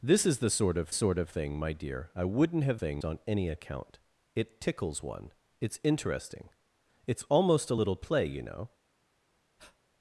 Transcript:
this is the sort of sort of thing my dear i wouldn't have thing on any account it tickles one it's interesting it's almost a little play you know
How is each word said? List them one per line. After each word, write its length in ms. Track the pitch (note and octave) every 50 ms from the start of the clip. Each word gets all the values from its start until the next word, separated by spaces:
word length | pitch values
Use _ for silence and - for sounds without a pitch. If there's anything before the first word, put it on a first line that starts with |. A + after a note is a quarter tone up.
| -
this 220 | B2 F3+ G#3+ -
is 140 | F#3+ C#3 -
the 100 | B2 G#2
sort 280 | - - A2 F#2 E2
of 120 | F2 E2 -
sort 260 | - - A#2 G2 F2 F2
of 120 | E2+ -
thing 280 | - F2 D2+ C#2+ D2
my 140 | D2+ D#2 D#2
dear 380 | D#2 D2+ D#2 C#2 C2 B1+ D2+ - _
i 100 | F#2 F2+
wouldn't 380 | F#2 G2+ B2+ D#3+ E3 E3+ D#3+ C#3+
have 180 | C#3 B2
thing 280 | A2 F2+ D#2 C#2+ D2 D2
on 160 | D#2+ D#2+ - _
any 220 | - G#2+ G2+ F#2 E2
account 500 | D2+ - - - C#2 B1+ - _ - - _ _ _ _ _ _ _
it 280 | A2+ A2+ - _ _
tickles 420 | - F3 D#3+ - - E2 C#2+ - -
one 300 | C2+ G#1+ G1+ G1+ - _ _ _ _ _ _
it's 220 | - A2 - - -
interesting 680 | D3+ D3+ D3+ - F2+ D2 B1 - - - - - - _ _ _ _ _ _ _ _ _ _ _
it's 180 | - A#2+ - -
almost 460 | _ C#3+ D#3 F#3+ F3+ D#3+ D3 - -
a 60 | B2
little 240 | A2+ G#2 G2 F#2
play 280 | - - - E3+ C#3 F#2+
you 180 | D2 C#2 C2+ A#1+
know 260 | G#1 G1+ - G#2 - _ _ _ _ _ _ _ _ _ _ _ _ _ _ _ _ _ _ - - _ _ _ _ _ _